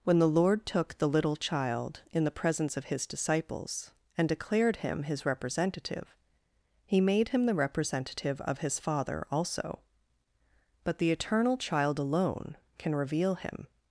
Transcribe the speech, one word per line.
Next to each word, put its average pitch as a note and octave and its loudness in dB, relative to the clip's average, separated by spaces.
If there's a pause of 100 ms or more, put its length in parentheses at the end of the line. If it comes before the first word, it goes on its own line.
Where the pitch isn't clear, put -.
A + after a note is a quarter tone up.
When F3 6
the E3 6
Lord F3+ 4
took - -2
the D3+ 2
little D3+ 2
child C3 -4
in E3 0
the D3+ 0
presence D#3+ -2
of - -6
his C3+ -4
disciples, - -4 (260)
and E3 2
declared G#3+ 0
him - -4
his D3 -4
representative, - -4 (680)
he F#3+ 4
made G3 4
him B3 2
the A#3 2
representative C#3 -2
of - -4
his - -2
father D3 -2
also; - -4 (1000)
but E3+ -2
the E3 2
eternal A3+ 2
child D3 0
alone D3 0 (220)
can D#3 0
reveal D#3 0
him. - -10 (240)